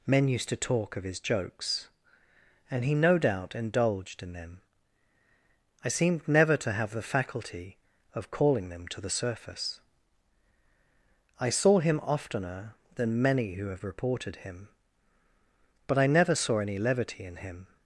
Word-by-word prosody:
Men 135 +2 +4
used 125 -4 -1
to 120 - -1
talk 115 -4 -2
of 100 - -7
his 95 -1 -7
jokes, - - -2 0.8
and 125 -2 -3
he 145 +3 +1
no 165 +4 +6
doubt 100 - -1
indulged 110 -5 -1
in 90 -2 -12
them; 85 +1 -15 1.2
I - - -2
seemed 170 -2 +1
never 155 0 +6
to 115 - -4
have 110 -1 -3
the 115 -1 -6
faculty 90 -1 -4 0.4
of - - -9
calling 135 -11 +2
them 85 0 -13
to 110 - -9
the 95 - -8
surface. 115 +4 -4 1.6
I 125 - 0
saw 195 +11 +6
him 160 -2 +2
oftener 105 -9 -5 0.2
than 120 -1 -1
many 125 -8 +2
who 100 +1 -6
have 95 0 -10
reported 125 +5 -5
him, 95 +1 -15 1.2
but 135 - +1
I 135 0 +6
never 170 +3 +5
saw 115 -6 +1
any 100 -1 -4
levity 120 -1 -2
in 90 -1 -14
him. 95 +1 -13
115 Hz, 150 wpm, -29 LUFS, 95-135 Hz, 1.6 s, no